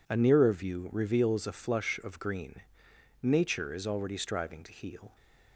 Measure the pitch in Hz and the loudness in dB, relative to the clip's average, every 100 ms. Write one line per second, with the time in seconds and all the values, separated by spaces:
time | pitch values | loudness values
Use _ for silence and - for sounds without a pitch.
0 | _ 110 120 151 123 92 92 90 90 107 | _ 2 6 8 8 4 -4 -6 -6 -4
1 | 104 120 117 110 101 - - 113 - - | 0 2 2 2 -4 -8 -4 -2 -2 -6
2 | 107 - 101 95 82 - - - - - | -8 -6 -6 -6 -8 -16 -20 -20 -20 -20
3 | - _ 127 151 175 - 73 85 101 104 | -20 _ 2 2 2 -2 -4 -6 -4 -4
4 | 98 98 - 98 82 80 82 - 95 - | -4 -6 -4 -4 -4 -10 -18 -14 -12 -12
5 | 101 _ _ _ _ | -18 _ _ _ _